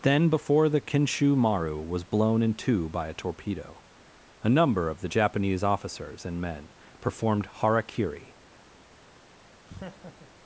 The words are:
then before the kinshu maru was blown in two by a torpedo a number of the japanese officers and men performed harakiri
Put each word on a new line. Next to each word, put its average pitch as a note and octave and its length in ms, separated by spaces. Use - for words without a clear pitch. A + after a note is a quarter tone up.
then D3 280
before D3+ 380
the D3 140
kinshu C#3+ 560
maru F2 420
was F2 240
blown A2 380
in A2+ 140
two G2 340
by D#2+ 180
a D#2+ 60
torpedo E2 720
a A2 80
number A#2+ 400
of - 120
the E2+ 80
japanese G2 540
officers - 640
and F2 160
men D#2 320
performed G#2 480
harakiri A2 760